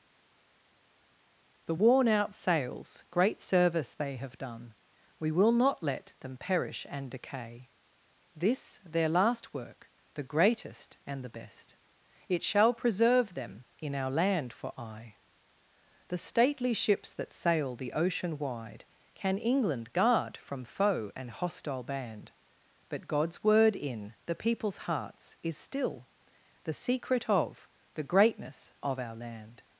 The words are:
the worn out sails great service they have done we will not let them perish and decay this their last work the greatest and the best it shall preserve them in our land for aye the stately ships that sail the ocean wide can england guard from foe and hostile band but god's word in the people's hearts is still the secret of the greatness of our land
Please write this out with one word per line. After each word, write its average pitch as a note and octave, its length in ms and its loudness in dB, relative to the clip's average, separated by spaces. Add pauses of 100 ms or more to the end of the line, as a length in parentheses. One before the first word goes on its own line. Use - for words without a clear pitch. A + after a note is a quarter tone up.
(1600)
the E3 100 -2
worn A#3 340 6
out G#3 280 2
sails - 760 -2
great F#3+ 280 2
service F3 540 2
they C#3 240 -6
have B2 220 -10
done A#2+ 340 -10 (460)
we D#3 120 0
will F#3+ 200 6
not A#3+ 320 2
let - 380 -4
them C3 160 -10
perish D#3 520 -2
and C#3 220 -8
decay B2 580 -12 (640)
this F#3+ 480 -2
their D#3+ 260 0
last G3 440 2
work - 380 -10 (240)
the D3 80 -4
greatest D#3 840 0
and C#3 180 -6
the B2 60 -8
best - 460 -16 (540)
it F3 140 0
shall A3 300 4
preserve A3+ 600 2
them A#2+ 300 -10 (140)
in C#3+ 140 -4
our C3+ 160 -2
land D#3 440 0
for - 240 -10
aye A2 380 -12 (920)
the F3+ 80 -4
stately B3 560 2
ships - 400 0
that - 200 -8
sail D3+ 420 0
the B2+ 180 -8
ocean E3+ 460 -2
wide A#2 460 -8 (280)
can F#3+ 240 -2
england G3+ 560 0
guard F3+ 440 2
from C3 280 -8
foe C3+ 500 0
and B2+ 140 -8
hostile C#3 540 -4
band B2 480 -8 (580)
but - 180 -6
god's D#3 360 -2
word G#3+ 320 6
in A2+ 400 -6 (100)
the E3+ 100 -2
people's A3+ 440 -2
hearts - 640 -6
is E3 160 -4
still D3 480 -6 (560)
the D#3 100 -4
secret B3 560 -2
of B2+ 380 0 (260)
the D3+ 100 -8
greatness - 760 0
of C3+ 180 -2
our A#2 160 -8
land A2+ 460 -12 (180)